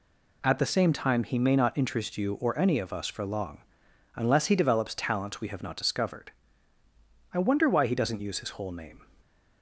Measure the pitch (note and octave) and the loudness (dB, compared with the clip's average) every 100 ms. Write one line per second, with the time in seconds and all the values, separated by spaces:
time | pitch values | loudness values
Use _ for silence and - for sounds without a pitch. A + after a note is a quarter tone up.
0 | _ _ _ _ C3 C3 C#3 F#3+ F3+ D#3 | _ _ _ _ 0 2 2 4 4 4
1 | C#3 A#2+ A2+ B2 B2+ C3+ A#2+ - C3 A#2 | 2 0 0 0 4 4 4 2 0 -2
2 | G#2 - G2+ G2+ A#2+ A#2+ F#3+ C3+ F#2 F2+ | -4 -4 -4 0 -2 0 2 2 -2 -6
3 | - - G2+ G#2 E2+ D2 _ _ _ _ | -6 -6 -4 -2 -4 -10 _ _ _ _
4 | _ - A#2 C#3+ - F#3+ C#3 A2+ A2 - | _ -4 2 2 4 2 4 2 0 -6
5 | - G#2+ G2+ - G#2 F#2+ F2+ D#2+ - - | -2 -2 -2 -8 -8 -6 -8 -4 -4 -2
6 | A2+ - - _ _ _ _ _ _ _ | -4 -4 -18 _ _ _ _ _ _ _
7 | _ _ _ F3+ F#3 C#4+ D#4 F3 B2 B2+ | _ _ _ 0 2 2 2 2 2 0
8 | A2+ G#2+ G2+ F#2+ - - F#2+ F2 D#2 - | -2 -4 -6 -8 -10 -8 -8 -8 -14 -20
9 | - _ _ _ _ _ | -20 _ _ _ _ _